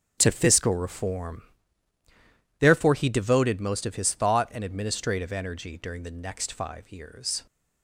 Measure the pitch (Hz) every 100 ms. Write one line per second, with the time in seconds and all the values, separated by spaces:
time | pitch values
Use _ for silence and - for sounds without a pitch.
0 | _ _ 113 - 127 - 117 90 90 -
1 | 98 92 85 85 - _ _ _ _ _
2 | _ _ _ _ _ _ 147 165 156 139
3 | 135 113 101 131 123 98 101 101 107 95
4 | 98 - 104 117 117 120 98 95 104 -
5 | - 95 90 98 92 87 92 80 90 87
6 | 85 85 92 92 - - 82 80 - 92
7 | 76 - 123 - - _ _ _